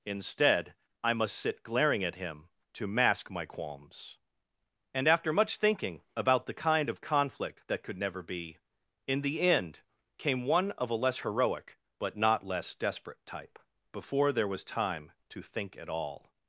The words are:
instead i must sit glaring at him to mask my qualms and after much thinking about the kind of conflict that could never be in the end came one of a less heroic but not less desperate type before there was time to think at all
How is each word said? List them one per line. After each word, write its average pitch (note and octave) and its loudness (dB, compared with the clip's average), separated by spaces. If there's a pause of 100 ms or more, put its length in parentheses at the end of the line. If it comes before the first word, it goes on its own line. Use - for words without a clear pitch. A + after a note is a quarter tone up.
instead G2+ 2 (300)
i A#2 2
must A2 0
sit - -4
glaring A#2+ 2
at F2 -2
him E2 -8 (240)
to G#2 -6
mask A2 2
my F2 -4
qualms C#2+ -12 (760)
and C3+ 2
after D#3+ 4
much G3 2
thinking A2 0 (160)
about B2 4
the A2 -6
kind D#3 2
of D3+ -6
conflict C#3+ 0
that G2+ -2
could G2+ -8
never F#2 -2
be E2+ -8 (480)
in C3+ 0
the C#3+ -2
end C3+ 2 (380)
came C3 -2
one F3 2
of A#2+ -4
a A#2 2
less A#2+ 0
heroic G#2+ 0 (200)
but G2 -4
not A2 4
less F#2 -4
desperate - -6
type - -12 (340)
before C#3 0
there A2+ 2
was G2 -4
time F2 -4 (160)
to F#2 -12
think G2+ -8
at D#2+ -10
all D#2 -6 (160)